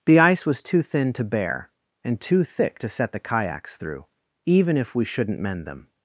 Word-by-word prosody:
The 160 +1 +9
ice 170 +2 +6
was 145 -3 0
too 180 -3 +2
thin 140 -4 -1
to 125 +1 -3
bear 105 -4 -3 0.3
and 120 -3 -3
too 180 +8 +3
thick 160 - -2
to - - -6
set - - -3
the - - -7
kayaks - - -4
through, - - -10 0.4
even 175 -2 +4
if 120 -6 -2
we 120 -1 +1
shouldn't 110 -2 -3
mend 95 -5 -5
them. 70 -1 -14
130 Hz, 210 wpm, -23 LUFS, 105-165 Hz, 0.4 s, The